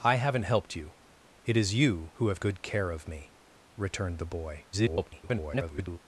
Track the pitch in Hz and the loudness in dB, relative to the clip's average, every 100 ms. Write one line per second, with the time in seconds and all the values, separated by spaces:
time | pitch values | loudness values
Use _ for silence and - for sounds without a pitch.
0 | 117 123 139 123 98 113 - 82 73 - | 4 4 2 0 4 2 2 -10 -10 -16
1 | - - - - - 113 98 110 143 87 | -20 -20 -20 -8 2 4 4 4 4 4
2 | 80 - 110 95 104 95 - 107 92 82 | -6 -2 0 2 -2 -2 -4 -2 -2 -4
3 | - 78 - - - - - - 98 - | -8 -12 -14 -20 -20 -20 -18 -6 -4 -2
4 | 92 82 82 87 80 78 - 98 113 101 | -4 -4 -6 -6 -8 -10 -8 0 2 2
5 | - - - 113 76 - 80 76 90 85 | -4 -12 -4 -4 -2 -4 -4 -6 -8 -10